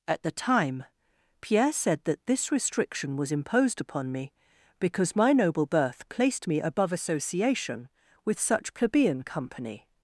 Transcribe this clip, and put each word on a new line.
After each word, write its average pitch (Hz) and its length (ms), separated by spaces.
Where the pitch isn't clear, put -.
At 160 160
the 160 100
time, 143 540
Pierre 247 320
said - 320
that - 220
this - 240
restriction - 680
was 143 140
imposed 226 500
upon 135 300
me 131 200
because 180 360
my 226 180
noble 170 320
birth 143 420
placed - 420
me 156 120
above 170 320
association 170 960
with 214 140
such - 340
plebeian 220 500
company. 123 640